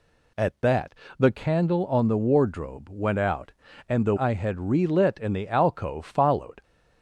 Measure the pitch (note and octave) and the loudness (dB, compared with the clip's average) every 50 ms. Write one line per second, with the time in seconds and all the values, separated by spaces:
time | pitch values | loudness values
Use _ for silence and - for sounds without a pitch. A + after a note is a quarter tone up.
0 | _ _ _ _ _ _ _ - A2 F#2+ _ _ - A#2+ C3 G#2+ - - - - | _ _ _ _ _ _ _ -2 -2 -2 _ _ 0 2 2 2 -2 -6 -16 -20
1 | - - - - C3 C3 - - - D#3 D#3+ E3 F3 E3 F3 F3 F#3 - C3+ B2 | -20 -20 -2 2 2 2 2 0 -4 -2 0 0 0 0 0 -2 -2 0 0 2
2 | A#2 A2 A2 G#2+ A2 A#2+ C#3 D3 C3+ G#2 E2+ F2+ D2+ C2+ C2 C2+ D2 F2 F#2+ G2+ | 2 2 2 0 2 2 4 4 2 2 -2 -8 -10 -10 -12 -16 -16 -16 -10 -4
3 | G#2 G#2+ G#2 G2+ G2+ G2 E2 C2 B1 - _ _ _ - - - - - A#2+ A#2+ | -2 -2 0 0 0 0 -2 -4 -8 -16 _ _ _ -20 -20 -20 -6 -2 0 0
4 | A2 A2 G#2 G2 B2+ B2 A2+ F#2 G2 G#2+ G2 F2 F2+ F#2+ B2 E3 F3+ E3 D#3 F3 | 2 2 2 2 0 -2 -2 -2 -2 -4 -4 -4 -2 0 0 2 2 2 2 2
5 | G3 E3 - - A2 G#2 G2+ F#2+ G#2 G#2 A2+ C3 E3 E3+ - - - D2+ C#2 D#2+ | 2 2 0 -2 -4 -4 -4 -4 -4 -2 0 2 2 0 0 -2 -8 -6 -6 -8
6 | E2+ - - - C#3 D3 C3+ E2 B1+ A#1+ - - _ _ _ _ _ _ _ _ | -12 -6 0 2 2 2 2 0 -4 -10 -20 -20 _ _ _ _ _ _ _ _